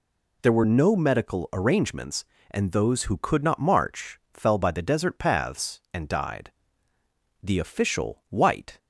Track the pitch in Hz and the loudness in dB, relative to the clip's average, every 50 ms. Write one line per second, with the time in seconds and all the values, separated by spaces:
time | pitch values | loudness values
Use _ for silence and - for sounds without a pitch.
0 | _ _ _ _ _ _ _ _ - 123 113 113 113 107 113 127 147 196 226 185 | _ _ _ _ _ _ _ _ 2 4 4 6 4 4 4 6 4 4 4 4
1 | 156 143 127 117 107 - - 92 80 - - 95 92 120 175 214 147 - - 65 | 2 2 2 2 0 -2 -4 -6 -4 -4 -4 -2 0 2 2 2 0 -2 -4 -10
2 | 60 69 - - - _ _ _ _ _ - 101 101 92 - 104 104 117 127 123 | -10 -8 -8 -10 -10 _ _ _ _ _ -4 -2 -2 0 2 2 2 2 0 -2
3 | - - 104 - - - 160 151 143 165 156 - 135 170 196 92 65 - - - | -2 -4 -4 -4 0 0 0 0 2 0 -2 0 0 2 2 2 2 0 -8 -14
4 | - - - _ _ _ _ - - 110 107 98 90 90 80 87 85 - 143 156 | -16 -16 -18 _ _ _ _ 0 2 2 2 4 2 0 0 -2 -2 -2 -2 0
5 | 170 180 - _ - 170 120 78 62 62 67 - - - - - _ _ - 87 | 0 -4 -4 _ 0 0 0 0 -2 -4 -6 -8 -8 -8 -10 -14 _ _ -10 -8
6 | 78 71 87 76 69 69 - - - - _ _ _ _ _ _ _ _ _ _ | -6 -4 -4 -4 -4 -6 -8 -12 -16 -20 _ _ _ _ _ _ _ _ _ _
7 | _ _ _ _ _ _ _ _ - 92 98 90 80 - - - 233 - - - | _ _ _ _ _ _ _ _ -4 -2 0 0 -2 -4 -2 -2 -2 -2 -2 -4
8 | 65 57 - _ _ _ 120 107 170 185 - - - - - _ _ | -6 -6 -8 _ _ _ 0 2 2 2 2 -2 -10 -18 -20 _ _